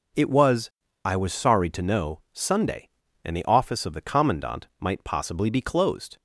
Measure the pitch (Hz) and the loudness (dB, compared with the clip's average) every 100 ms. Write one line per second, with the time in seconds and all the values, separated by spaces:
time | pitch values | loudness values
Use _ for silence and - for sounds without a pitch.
0 | _ - 151 135 143 120 113 _ _ _ | _ -2 2 4 4 4 -4 _ _ _
1 | 98 95 95 - 131 107 87 85 90 107 | -2 0 -2 0 4 4 2 -2 -2 -2
2 | 78 80 _ - - 196 180 - _ _ | -2 -8 _ -8 -2 0 0 -4 _ _
3 | _ _ - 85 - 120 - - 92 78 | _ _ -6 -4 2 2 2 -6 -6 -8
4 | - 143 147 80 65 58 - _ 92 98 | -2 0 2 0 -4 -10 -12 _ -6 -4
5 | - 78 - 87 107 127 - 165 180 - | -4 -6 -4 -2 -2 -2 -2 0 0 -2
6 | - - | -12 -18